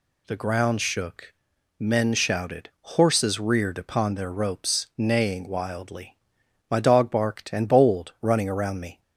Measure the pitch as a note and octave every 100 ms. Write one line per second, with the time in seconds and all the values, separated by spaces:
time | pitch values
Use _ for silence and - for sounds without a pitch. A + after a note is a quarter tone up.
0 | _ _ _ G#2 G#2+ A2+ A#2 A2+ - -
1 | F2 - - _ _ _ _ _ G#2+ A#2
2 | A#2 A2+ - F#2 F2+ E2 - _ - -
3 | E3 - A2+ G2 G#2+ A#2 G2+ F2+ - A#2+
4 | G#2+ G2 F#2 F2+ G#2 F#2 - - - -
5 | A2 A#2 A2 F#2 F2+ F#2 F#2 F2+ F#2 F#2+
6 | F#2 _ _ _ _ _ _ A2+ B2 B2
7 | A#2+ A#2 G#2+ - - G#2 A2 B2+ C3+ F#2
8 | E2 _ A2 A2+ G2 G2 G2 F#2+ F2 -
9 | _